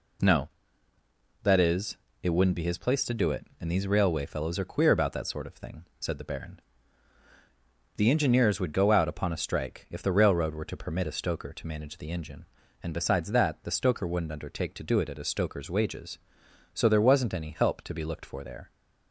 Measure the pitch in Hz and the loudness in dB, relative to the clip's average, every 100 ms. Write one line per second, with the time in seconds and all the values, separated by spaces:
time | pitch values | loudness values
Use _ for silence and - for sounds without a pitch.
0 | _ _ 98 78 69 _ _ _ _ _ | _ _ 4 4 0 _ _ _ _ _
1 | _ _ _ _ 101 95 85 87 101 - | _ _ _ _ 4 6 6 2 -4 -12
2 | _ _ 90 85 95 87 82 87 - 139 | _ _ 0 4 2 2 -2 -2 -2 -2
3 | - 117 85 69 - _ 85 90 98 104 | -2 0 0 0 -8 _ -2 -2 2 4
4 | 98 78 71 78 80 87 95 - 160 92 | 4 2 -2 -4 -4 -4 -4 2 2 4
5 | 73 65 55 - 69 - - 82 - _ | 2 -2 -8 -8 -8 -10 -14 -14 -18 _
6 | - 71 69 69 76 92 _ _ _ _ | -6 -6 -6 -8 -8 -18 _ _ _ _
7 | _ _ _ - _ _ _ _ _ - | _ _ _ -20 _ _ _ _ _ 0
8 | 107 151 147 123 113 98 87 82 101 104 | 2 4 4 4 4 2 -2 2 4 4
9 | 80 - 92 80 - 78 67 - _ - | 4 0 -4 -2 -2 -2 -4 -10 _ -4
10 | 101 90 107 87 80 78 78 - - 85 | 0 4 4 4 0 -4 -8 -8 -4 -2
11 | 82 - 92 85 78 - 82 78 76 - | -2 -4 -4 -4 -6 -10 -8 -8 -8 -10
12 | 78 87 73 73 82 _ _ _ 87 82 | -6 -6 -6 -12 -18 _ _ _ -6 -4
13 | - 95 87 120 90 - - - 131 123 | 0 0 0 0 0 -2 -8 -2 0 0
14 | 87 87 82 76 73 - 87 - 82 117 | -2 -2 -4 -6 -10 -6 -6 -6 0 0
15 | 78 71 73 - 87 73 71 92 110 - | 0 -6 -6 -2 -2 -4 -4 -2 -2 -4
16 | - - _ _ _ _ _ - 113 107 | -12 -18 _ _ _ _ _ 0 4 6
17 | 113 139 120 85 78 76 110 - - 82 | 6 4 2 -2 -6 0 0 0 -8 -6
18 | 78 76 - 71 67 60 - _ _ _ | -4 -6 -8 -10 -10 -12 -16 _ _ _
19 | _ | _